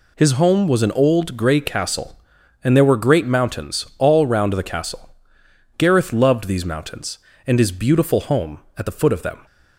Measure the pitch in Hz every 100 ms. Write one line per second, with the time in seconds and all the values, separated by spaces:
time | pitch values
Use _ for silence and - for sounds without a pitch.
0 | _ - 151 127 175 196 190 120 110 123
1 | 143 170 165 120 117 147 - 107 90 -
2 | - - _ _ _ _ 127 131 139 123
3 | 117 165 120 127 123 - 76 - - -
4 | 135 156 139 113 104 95 92 82 - -
5 | - - _ _ _ _ _ - 165 185
6 | - 113 135 120 98 95 87 78 - -
7 | - - _ _ - 123 107 90 113 165
8 | 160 110 - 117 80 76 _ - - -
9 | 151 98 - - _ _ _